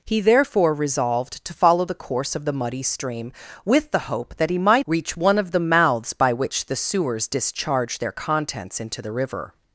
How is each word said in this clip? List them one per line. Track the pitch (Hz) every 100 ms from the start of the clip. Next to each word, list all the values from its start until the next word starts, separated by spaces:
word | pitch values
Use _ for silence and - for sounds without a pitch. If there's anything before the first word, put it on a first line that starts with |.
He | - 220
therefore | 202 247 277 214 170
resolved | 147 147 135 120 120 127 -
to | -
follow | - 175 175
the | 180
course | 180 - 123 139
of | 147
the | 147
muddy | 139 120 127
stream, | 131 - 135 117 117 - - -
with | - 277 -
the | 175 -
hope | 120 120 -
that | 160
he | 180
might | 190 247 269
reach | 165 - -
one | 185 208
of | 185
the | 175
mouths | 165 165 160 117 110
by | - 131
which | 120 131 - -
the | 135
sewers | - 196 147 110 -
discharge | 135 - - - 135 120 -
their | 113
contents | - - 151 151 123 92 -
into | 110 -
the | 107
river. | 117 131 95 - _ _